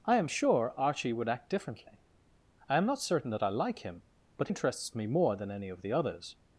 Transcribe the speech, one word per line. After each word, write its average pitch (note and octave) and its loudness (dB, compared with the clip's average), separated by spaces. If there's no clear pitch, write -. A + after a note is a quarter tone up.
I A3+ 6
am F3+ 2
sure D3+ 4
Archie C#3 0
would A2+ 0
act A#2+ -4
differently. - -6
I C#3 4
am F3+ 4
not C4+ 0
certain D3 0
that G#2+ 0
I G2 2
like E3 -2
him, F2 -10
but D#3 -2
interests - -2
me A2 -2
more C3+ 2
than G2+ -6
any G2+ -6
of F#2 -10
the G2 -4
others. A#2 -4